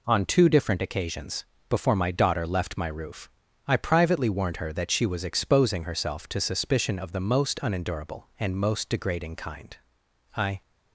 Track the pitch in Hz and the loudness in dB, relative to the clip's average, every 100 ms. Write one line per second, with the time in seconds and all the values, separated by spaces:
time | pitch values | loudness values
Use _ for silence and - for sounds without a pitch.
0 | - 110 95 - 170 147 - 92 101 98 | 2 2 4 6 8 6 4 -2 0 -2
1 | 85 - 73 - - _ _ 117 - 101 | -4 -6 -8 -12 -14 _ _ 0 2 2
2 | 90 87 98 85 82 92 90 - 85 78 | 2 4 2 4 0 -2 -2 -4 -6 -6
3 | 78 - - _ _ _ - 131 - 165 | -10 -12 -20 _ _ _ -2 -2 4 4
4 | 170 175 120 95 92 85 78 78 87 - | 4 4 2 2 -2 -2 -6 -4 -2 0
5 | 110 87 87 - - 139 123 92 82 82 | 0 0 -4 -6 4 4 4 0 -4 -4
6 | 80 73 - 101 - 92 - 127 - 95 | -4 -6 -6 -6 -4 -4 0 0 0 -4
7 | 87 92 98 127 143 - 127 95 87 80 | -4 -4 0 0 0 -4 -4 -2 -4 -6
8 | 76 - - _ 101 95 101 107 - 107 | -8 -12 -14 _ -4 0 0 -2 -4 -4
9 | 95 87 80 82 82 76 - - _ _ | -2 -4 -6 -8 -10 -12 -16 -20 _ _
10 | _ _ _ - 101 98 _ _ _ | _ _ _ -4 -4 -4 _ _ _